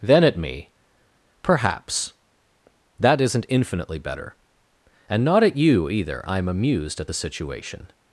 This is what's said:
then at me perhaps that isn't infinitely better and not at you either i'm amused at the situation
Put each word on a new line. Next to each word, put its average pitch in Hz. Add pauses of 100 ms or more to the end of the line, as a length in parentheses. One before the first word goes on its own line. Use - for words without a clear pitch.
then 139
at 120
me 69 (720)
perhaps - (880)
that 135
isn't 120
infinitely 95
better 67 (720)
and 107
not 185
at 185
you 127
either 82
i'm 92
amused 90
at 80
the 87
situation - (220)